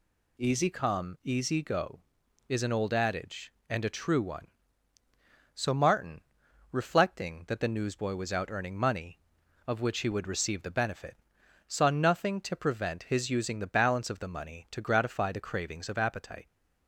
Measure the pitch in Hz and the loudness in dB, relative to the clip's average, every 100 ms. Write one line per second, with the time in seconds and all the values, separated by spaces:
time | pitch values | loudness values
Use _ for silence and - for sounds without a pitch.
0 | _ _ _ - 123 123 180 - 127 98 | _ _ _ -2 0 2 0 0 0 0
1 | 90 90 - 127 123 156 151 95 82 - | -4 -8 -4 -2 0 -2 0 -2 -2 -10
2 | _ _ _ _ _ 123 120 113 107 113 | _ _ _ _ _ -2 2 2 2 2
3 | 113 95 - - - _ _ 110 107 - | 2 -2 -8 -14 -14 _ _ -2 -2 -4
4 | - 156 95 78 - _ _ _ _ _ | 0 2 0 -6 -12 _ _ _ _ _
5 | _ _ _ _ _ - - 135 147 214 | _ _ _ _ _ -4 0 4 6 4
6 | 85 78 _ _ _ _ - 131 - 160 | -2 -16 _ _ _ _ -4 -4 4 6
7 | 185 - 87 82 87 113 117 110 104 - | 4 2 -8 -8 -6 -2 0 0 -2 -2
8 | 101 95 92 92 95 104 90 98 127 101 | -4 -4 -2 -2 -2 -6 -6 0 0 0
9 | 85 - _ _ _ _ - 113 120 - | -8 -18 _ _ _ _ -6 0 0 0
10 | 120 104 90 90 - 98 - 90 120 90 | 0 0 -2 -2 -2 -2 -2 0 0 -4
11 | - - _ _ _ _ _ - 143 147 | -12 -18 _ _ _ _ _ 2 4 6
12 | 160 175 202 196 - - 156 117 95 85 | 4 4 0 -4 -6 -2 -2 0 -2 -4
13 | - 127 123 123 113 110 98 110 123 123 | -2 -2 2 0 0 -4 0 4 4 2
14 | 123 101 92 82 78 82 - - 107 110 | -2 -6 -6 -8 -8 -12 -12 -8 2 4
15 | 117 - 98 101 - 101 82 80 - 107 | 4 0 0 -2 -4 -4 -4 -8 -6 0
16 | 113 - - - - _ _ _ | 0 -2 -12 -16 -16 _ _ _